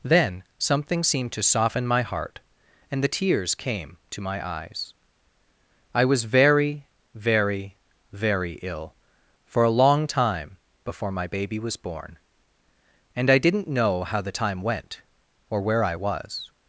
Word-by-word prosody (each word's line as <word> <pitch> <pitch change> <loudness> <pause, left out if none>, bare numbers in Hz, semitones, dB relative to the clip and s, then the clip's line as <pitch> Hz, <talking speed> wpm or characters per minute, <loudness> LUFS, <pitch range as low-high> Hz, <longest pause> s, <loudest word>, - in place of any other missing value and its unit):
Then 105 - +3
something 150 +4 0
seemed 130 -7 +2
to 105 - -4
soften 115 +3 +4
my 120 0 +3
heart, 120 - -6 0.5
and 135 0 -3
the 140 - +2
tears 95 - +1
came 95 - -6
to - - -8
my 100 0 -5
eyes. 85 -2 -7 1.0
I 120 +1 +4
was 130 -2 +3
very, 145 +4 +4 0.3
very, 100 -3 0 0.4
very 100 -4 -1
ill, 85 -4 -8 0.5
for 115 - +2
a 115 - +5
long 140 +6 +5
time 120 -9 -1 0.3
before 100 - -6
my 90 -2 -4
baby 100 +4 -4
was 115 -1 -4
born; - - -11 1.0
and 125 +1 +1
I 135 - +9
didn't 175 +8 +2
know 115 -10 +1
how 100 +4 -3
the 100 0 -7
time 100 -4 -3
went, 115 -1 -5 0.5
or 105 -2 -1
where 110 +3 +1
I 90 -5 -1
was. 100 +4 -5
110 Hz, 145 wpm, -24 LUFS, 100-135 Hz, 1.0 s, I